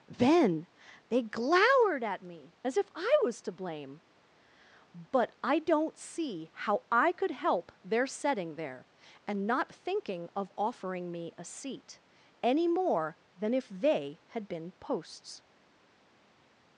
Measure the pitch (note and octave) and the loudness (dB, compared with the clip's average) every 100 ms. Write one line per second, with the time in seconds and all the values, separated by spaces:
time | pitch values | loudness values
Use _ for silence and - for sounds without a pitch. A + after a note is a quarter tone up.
0 | _ - A#3+ F4 A#3 D#3+ E3+ _ - - | _ 2 6 6 6 2 -4 _ -20 -20
1 | _ A#3+ A3 A3+ A#3+ F4 A4+ C5+ G#4+ C#4+ | _ -2 0 -4 2 6 8 6 6 2
2 | A3 F#3+ F3+ E3+ C#3+ _ B3+ D#4+ - D4+ | -4 -6 -10 -16 -18 _ -2 -2 -2 -4
3 | G4 D5+ F4 G#3 - F3 F#3 D3+ C3+ C#3+ | 2 4 2 -2 -10 -8 -8 -8 -12 -16
4 | _ _ _ _ _ _ - - _ F3 | _ _ _ _ _ _ -20 -20 _ -20
5 | E3 C4 A3 _ A3+ D#4 D#4+ D#4 D#4 - | -2 0 0 _ 0 0 2 2 2 -6
6 | - - D#4 F3 D#3+ - - G#3 _ A#3 | -12 -6 -6 -6 -10 -8 -2 -2 _ 2
7 | D#4 F4 F#4+ C4 E4 G#3 - _ F#3 A3 | 2 0 -4 0 0 0 -2 _ -2 -2
8 | C4 - C#4+ A#3 E3 D3+ D3+ B2+ - _ | -2 -2 -2 -2 -4 -8 -10 -10 -18 _
9 | - - - G3+ G3+ C4 - - - G4+ | -20 -14 -6 -4 0 0 -2 -8 -4 -4
10 | - F3+ E3+ G3 F#3+ - G#3+ A#3+ F#3 F#3 | -4 -8 -6 -8 -8 -2 -4 -2 -8 -6
11 | F3 E3+ E3+ - E3+ - C4+ F3+ - - | -6 -8 -10 -12 -16 -12 -10 -12 -14 -20
12 | _ _ _ _ A#3 C#4+ E4+ F4 F#4 G3 | _ _ _ _ 2 4 4 2 2 2
13 | D#3 - _ - G#3+ C4 - F#3 C4+ A#3 | 0 -6 _ -4 0 0 -2 0 2 2
14 | C#3+ D#3 _ A#3 G3+ E3+ E3+ - - A3 | -2 -10 _ -10 -8 -8 -8 -12 -6 -6
15 | D#3 - - - _ _ _ _ _ _ | -6 -18 -18 -20 _ _ _ _ _ _
16 | _ _ _ _ _ _ _ | _ _ _ _ _ _ _